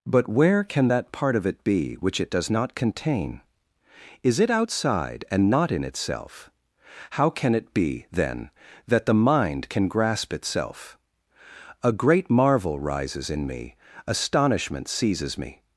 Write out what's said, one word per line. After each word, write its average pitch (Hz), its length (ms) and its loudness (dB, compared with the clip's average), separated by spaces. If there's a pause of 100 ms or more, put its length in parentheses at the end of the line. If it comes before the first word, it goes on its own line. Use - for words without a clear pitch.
But 123 220 2
where 165 360 2
can 135 260 2
that 123 240 0
part 135 240 -2
of 95 100 0
it 90 180 -2
be 76 320 0
which - 240 -4
it 90 120 -4
does 87 180 -2
not 113 260 -2
contain? 104 680 -4 (800)
Is 123 160 4
it 233 100 4
outside 90 800 -2
and 98 200 4
not 151 220 2
in 73 120 -2
itself? - 640 -8 (640)
How 151 180 2
can 120 260 0
it - 180 -6
be, 69 380 0
then, 62 380 -2 (380)
that 113 200 2
the 113 80 4
mind 110 540 2
can 101 200 0
grasp 110 440 -2
itself? - 680 -8 (840)
A 120 80 4
great 147 380 2
marvel 120 500 2
rises 71 500 -4
in 76 160 -2
me; 62 300 -10 (300)
astonishment 120 840 -2
seizes 76 500 -2
me. 64 220 -10 (160)